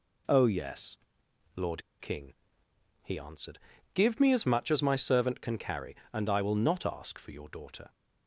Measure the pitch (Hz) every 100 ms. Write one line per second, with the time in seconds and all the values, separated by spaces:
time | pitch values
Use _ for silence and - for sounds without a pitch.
0 | _ _ - 139 123 92 69 - - -
1 | _ _ _ _ _ - 90 80 - _
2 | - 82 69 - _ _ _ _ _ _
3 | - 87 73 78 - - - - _ -
4 | 220 226 277 254 139 120 - 147 143 135
5 | - 127 123 123 - 113 - 78 64 -
6 | - 110 104 101 101 104 120 180 - 69
7 | 67 - - 73 76 80 71 - - _
8 | _ _